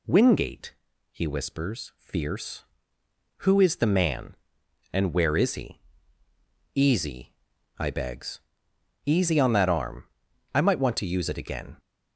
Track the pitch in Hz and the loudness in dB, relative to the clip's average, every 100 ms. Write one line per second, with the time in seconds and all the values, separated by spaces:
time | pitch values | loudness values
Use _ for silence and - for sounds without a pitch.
0 | - 160 247 220 65 - - _ _ _ | 4 6 6 6 2 -6 -18 _ _ _
1 | _ - 80 71 - - 87 117 - _ | _ -6 -2 -2 -6 -6 -8 -8 -14 _
2 | _ 90 73 101 - - _ _ _ _ | _ -6 -4 -6 -10 -16 _ _ _ _
3 | _ _ _ _ 190 196 185 - 110 95 | _ _ _ _ 2 4 4 2 2 2
4 | 85 60 50 - _ _ _ _ _ 95 | 2 -2 -12 -20 _ _ _ _ _ -2
5 | 98 82 82 78 127 - 57 - - _ | 0 0 2 2 0 -4 -12 -18 -20 _
6 | _ _ _ _ _ _ _ 139 139 110 | _ _ _ _ _ _ _ 2 2 2
7 | 76 62 58 _ _ _ _ - 76 71 | -2 -8 -16 _ _ _ _ -6 -4 -4
8 | 64 62 - - _ _ _ _ _ _ | -6 -8 -12 -16 _ _ _ _ _ _
9 | - 165 170 156 131 110 90 82 58 57 | -2 0 2 2 2 2 2 0 -2 -10
10 | - _ _ _ _ 135 175 175 131 - | -18 _ _ _ _ 0 2 2 0 -2
11 | 90 90 85 71 69 64 - - _ _ | -2 -2 -2 -6 -8 -10 -10 -18 _ _
12 | _ | _